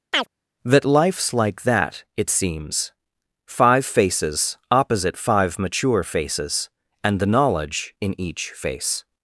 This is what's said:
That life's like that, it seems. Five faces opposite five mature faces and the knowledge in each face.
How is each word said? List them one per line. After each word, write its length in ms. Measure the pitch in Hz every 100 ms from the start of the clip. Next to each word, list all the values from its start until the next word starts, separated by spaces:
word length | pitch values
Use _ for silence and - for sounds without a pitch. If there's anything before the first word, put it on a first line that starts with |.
| _ 302 - _ _ _
That 200 | 123 135
life's 480 | 135 147 175 - -
like 300 | 120 107 101
that, 420 | 123 110 85 - _ -
it 100 | 101
seems. 640 | - 95 80 76 - - _ _ _ _ _ _
Five 400 | - 120 127 131
faces 720 | - 95 - 78 76 - - _
opposite 460 | 127 151 110 90 -
five 420 | - 104 92 82
mature 460 | 92 - 135 110
faces 640 | 82 87 73 - 76 - - _ _ _
and 160 | 104 98
the 80 | 101
knowledge 680 | 117 139 85 76 - - _
in 120 | 101 92
each 300 | 90 76 -
face. 500 | - 80 65 - - _ _